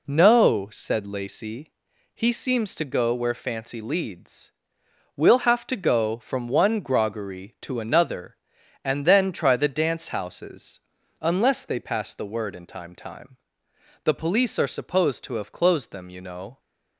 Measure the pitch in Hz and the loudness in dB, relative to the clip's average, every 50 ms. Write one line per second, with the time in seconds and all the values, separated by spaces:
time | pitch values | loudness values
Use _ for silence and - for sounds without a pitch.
0 | _ - 139 156 175 208 233 240 214 151 117 104 95 107 - - - - 123 110 | _ 0 4 6 8 8 8 8 6 6 4 2 -4 -6 -8 -8 -2 -2 -2 -2
1 | 101 101 101 101 98 98 - - 110 107 110 123 160 _ _ _ _ _ _ _ | -2 -4 -6 -6 -6 -6 -8 -8 -8 -8 -8 -10 -12 _ _ _ _ _ _ _
2 | _ _ _ - 226 240 233 - - 254 247 247 220 185 - - 160 131 127 127 | _ _ _ 0 0 0 2 0 0 0 0 0 0 -2 -4 -6 -6 -2 0 0
3 | 120 117 123 123 120 120 120 - - 127 113 113 110 - - 117 107 113 151 180 | 2 2 0 0 -2 -2 -2 -4 -6 -6 -6 -6 -6 -8 -10 -8 -6 -4 -4 -4
4 | 151 113 90 90 104 - - - - - _ _ _ _ _ _ _ _ _ _ | -4 -6 -8 -12 -12 -12 -12 -12 -12 -16 _ _ _ _ _ _ _ _ _ _
5 | _ _ _ - 147 180 233 254 - 247 240 240 - - 254 202 170 156 123 117 | _ _ _ 4 6 6 6 6 6 2 2 2 0 -6 -6 0 2 2 2 2
6 | 110 107 113 120 - - - 127 120 120 123 151 185 214 226 214 143 127 127 117 | 2 0 -2 -6 -6 -4 -4 -4 -2 0 2 2 4 2 2 -2 -2 0 2 2
7 | 110 110 101 110 101 98 95 92 95 101 _ _ - - 131 117 110 110 135 165 | 2 2 -2 -4 -8 -6 -8 -10 -12 -14 _ _ -8 -4 -4 -4 -2 2 4 4
8 | 170 127 110 90 87 - _ _ _ _ _ _ _ _ _ _ _ 135 139 143 | 4 2 -2 -8 -8 -14 _ _ _ _ _ _ _ _ _ _ _ -4 -2 0
9 | 143 156 196 202 190 190 180 - 170 139 127 120 143 143 127 151 156 160 165 160 | 4 6 6 6 4 2 -2 2 2 2 4 4 2 0 0 0 0 0 -2 -4
10 | - - - 104 92 90 - - - 87 - - - - - - _ _ _ _ | -4 -4 -4 -4 -4 -6 -8 -10 -12 -12 -12 -14 -14 -16 -16 -18 _ _ _ _
11 | _ _ _ _ - 165 175 185 214 262 262 - - - 135 120 _ - 120 113 | _ _ _ _ -2 0 2 2 2 2 2 0 -2 -4 -4 -4 _ -4 -4 -4
12 | 110 - - - 107 101 107 117 110 104 90 90 87 - - 95 85 85 87 - | -4 -4 -6 -8 -8 -6 -4 -4 -4 -4 -6 -10 -14 -12 -12 -12 -12 -12 -16 -14
13 | - 90 85 - - - - _ _ _ _ _ _ _ _ _ _ _ _ _ | -14 -14 -14 -14 -18 -20 -20 _ _ _ _ _ _ _ _ _ _ _ _ _
14 | _ 156 143 - 160 165 190 240 254 - - - 143 131 - - 127 - - 190 | _ -2 -2 0 -2 0 0 2 0 0 0 0 0 -2 -2 -8 -8 -2 0 2
15 | 185 147 127 - - - 131 110 101 - - - 170 180 180 147 - - - 95 | 2 2 0 -4 -6 -6 -6 -6 -6 -8 -4 2 2 2 4 2 -2 -6 -10 -12
16 | 90 90 90 92 92 92 90 90 95 110 135 _ _ _ _ _ _ _ _ | -12 -12 -12 -10 -10 -8 -8 -8 -10 -12 -14 _ _ _ _ _ _ _ _